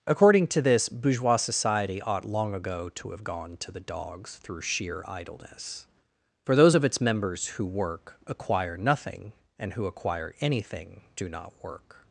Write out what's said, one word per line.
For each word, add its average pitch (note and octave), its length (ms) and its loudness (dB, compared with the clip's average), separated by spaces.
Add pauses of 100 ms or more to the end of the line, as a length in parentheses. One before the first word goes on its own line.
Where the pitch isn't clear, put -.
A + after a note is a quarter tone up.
According G3 400 8
to D#3 160 2
this, B2 260 6
bourgeois B2 460 2
society G#2 640 0
ought G2+ 240 -2
long G#2+ 300 -2
ago F2+ 400 -6
to - 160 -10
have F#2+ 140 -12
gone E2+ 340 -10
to - 140 -12
the F#2+ 100 -12
dogs E2+ 560 -10
through E2+ 240 -12
sheer E2+ 460 -6
idleness; - 800 -14 (560)
for C3 100 2
those D#3 220 10
of C#3+ 100 4
its - 160 0
members G#2 460 0
who - 180 -6
work, F2+ 600 -6
acquire F#2 500 -2
nothing, G#2+ 560 -4 (260)
and G2+ 140 -6
who A2+ 140 -4
acquire E2+ 540 -4
anything, G2 600 -4 (160)
do F2+ 140 -6
not E2 320 -12
work. - 480 -16